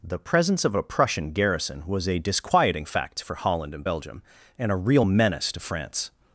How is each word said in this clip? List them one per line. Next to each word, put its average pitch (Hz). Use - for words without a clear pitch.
The 90
presence 175
of 113
a 98
Prussian 87
garrison 80
was 90
a 90
disquieting 92
fact -
for -
Holland 82
and 73
Belgium, 80
and 113
a 98
real 113
menace 98
to -
France. -